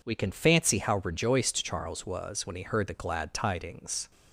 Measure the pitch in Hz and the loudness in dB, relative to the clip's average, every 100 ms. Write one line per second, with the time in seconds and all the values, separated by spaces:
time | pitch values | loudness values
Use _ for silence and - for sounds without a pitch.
0 | - 110 101 - 156 165 - 101 - 101 | -6 -2 -2 4 6 6 6 2 2 2
1 | 92 82 113 131 - - - 82 82 80 | 0 0 2 4 2 -2 -4 -4 -4 -8
2 | - 90 87 - - 90 92 110 98 - | -6 -6 -4 -6 -6 -6 0 0 0 -4
3 | 90 82 78 - 107 87 85 - - - | -4 -2 -2 -2 0 -2 -6 -12 -8 -6
4 | - _ - | -8 _ -20